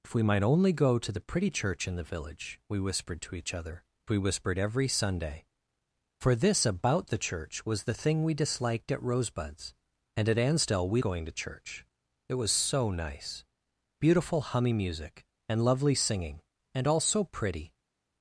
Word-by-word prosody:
"If - - -14
we 115 - +3
might 105 -2 +3
only 180 - +5
go 135 -6 +4
to 115 - -5
the 105 - -6
pretty 190 +4 -1
church 100 - -2
in 95 - -4
the 85 -3 -8
village!" - - -9
we 105 - -3
whispered 95 -3 -3
to 95 - -9
each 85 - -6
other, 85 -1 -9 0.3
we 105 - +2
whispered 95 -1 -1
every 120 +7 0
Sunday. 85 - -1 0.7
For 125 -1 +4
this 195 - +4
about 95 -7 +1
the - - -2
church - - -5
was 110 -2 -2
the 120 - -2
thing 155 +5 +1
we 160 - +2
disliked 125 -6 -1
at 140 - -2
Rosebuds, 95 -11 -4 0.4
and 110 0 +1
at 115 +1 +3
Ansdell 120 - +2
we 120 +4 +3
going 85 -9 -2
to 80 - -10
church. - - -9 0.4
It 130 - -3
was 110 -6 +2
so 125 -6 +3
nice; 80 -8 -7 0.6
beautiful 165 0 +4
hummy 125 -1 0
music 85 -7 -5 0.2
and 110 +1 +1
lovely 130 +3 +4
singing, 85 -11 0 0.3
and 130 +1 -1
all 155 +2 +4
so 210 +5 +4
pretty. 90 - -6
110 Hz, 180 wpm, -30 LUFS, 90-135 Hz, 0.7 s, only